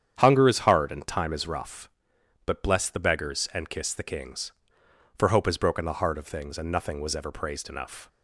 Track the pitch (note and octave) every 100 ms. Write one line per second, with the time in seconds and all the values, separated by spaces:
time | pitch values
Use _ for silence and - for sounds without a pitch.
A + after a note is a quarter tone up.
0 | _ - B2+ C3+ C3 A2+ - F2 D2 D2
1 | - - E2 D#2 E2 D2 - - - _
2 | _ _ _ _ - E2+ G2 F#2+ - F#2+
3 | F2 D#2+ D2+ C#2 - F#2 D#2 - - -
4 | - D#2 C2 - - _ _ _ _ _
5 | _ - G2 G#2+ F#2 E2+ F2 - E2 D#2
6 | F2 D#2 D2+ D#2 D2 C#2+ E2 F2 - D2
7 | D2+ D#2 D2 - D#2 C#2+ - C#2 C2 -
8 | - _